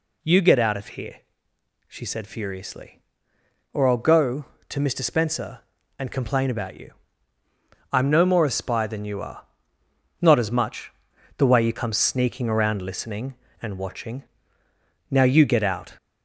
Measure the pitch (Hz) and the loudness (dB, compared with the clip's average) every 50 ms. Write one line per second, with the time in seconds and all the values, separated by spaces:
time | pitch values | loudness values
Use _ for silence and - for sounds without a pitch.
0 | _ _ _ _ _ 156 170 190 170 175 147 120 113 107 104 101 101 - - - | _ _ _ _ _ 2 2 4 6 6 4 6 4 0 0 -2 -8 -10 -12 -12
1 | 110 - - - _ _ _ _ _ _ _ _ _ _ _ _ _ _ - - | -12 -12 -14 -18 _ _ _ _ _ _ _ _ _ _ _ _ _ _ -14 -12
2 | 123 107 - 113 101 - - 117 104 98 95 95 95 - - - - - _ _ | -10 -8 -8 -8 -8 -8 -8 -8 -6 -6 -6 -8 -10 -12 -14 -14 -16 -18 _ _
3 | _ _ _ _ _ _ _ _ _ _ _ _ _ _ _ - 135 127 123 117 | _ _ _ _ _ _ _ _ _ _ _ _ _ _ _ 0 2 2 2 2
4 | 113 160 160 165 147 123 123 151 139 - _ _ _ _ - 139 143 139 - - | 4 4 4 4 4 2 -2 -6 -8 -14 _ _ _ _ -4 -2 -2 -2 -2 -4
5 | - - - 160 165 156 - - 104 98 98 - _ _ _ _ _ _ _ - | -8 -4 -2 -2 -2 -2 -2 -6 -8 -10 -10 -16 _ _ _ _ _ _ _ -10
6 | 135 127 - 135 123 - 143 131 135 131 120 107 95 92 - - - - - _ | -10 -6 -4 -4 -4 0 0 0 0 0 -2 -4 -6 -8 -10 -16 -18 -18 -20 _
7 | _ _ _ _ _ _ _ _ _ _ _ _ _ _ _ _ _ _ - 131 | _ _ _ _ _ _ _ _ _ _ _ _ _ _ _ _ _ _ -2 0
8 | 131 139 151 160 180 185 185 175 160 139 - - - - 120 113 110 101 110 104 | 2 4 4 4 4 4 4 2 2 2 0 -4 -4 -2 -2 0 0 -2 -4 -6
9 | 104 104 104 98 - - - - - _ _ _ _ _ _ _ _ _ _ _ | -6 -6 -6 -6 -8 -10 -12 -14 -18 _ _ _ _ _ _ _ _ _ _ _
10 | _ _ _ _ 175 170 151 123 113 104 117 123 110 110 - - - - _ _ | _ _ _ _ 6 6 6 6 4 0 0 0 0 -2 -4 -14 -16 -18 _ _
11 | _ _ _ _ _ _ _ - 143 123 127 117 117 113 - - - 113 107 - | _ _ _ _ _ _ _ 2 4 6 6 4 4 2 0 -2 -4 -4 -2 -2
12 | - - - 127 127 120 - - 123 113 110 110 107 107 107 98 92 95 92 - | -2 -2 0 0 -2 -2 -2 -4 -2 0 0 2 2 0 0 -2 -4 -6 -8 -8
13 | - 113 104 104 120 135 127 _ _ _ _ _ - 107 98 92 95 92 - - | -8 -8 -6 -6 -6 -8 -10 _ _ _ _ _ -10 -8 -6 -6 -8 -8 -8 -10
14 | - 110 117 135 - _ _ _ _ _ _ _ _ _ _ _ _ _ _ _ | -10 -8 -10 -10 -12 _ _ _ _ _ _ _ _ _ _ _ _ _ _ _
15 | _ _ 135 131 131 131 131 156 151 120 - 110 101 98 92 90 92 - - - | _ _ 2 4 4 4 6 4 4 4 2 0 0 0 -2 -4 -10 -16 -20 -20
16 | _ _ _ _ | _ _ _ _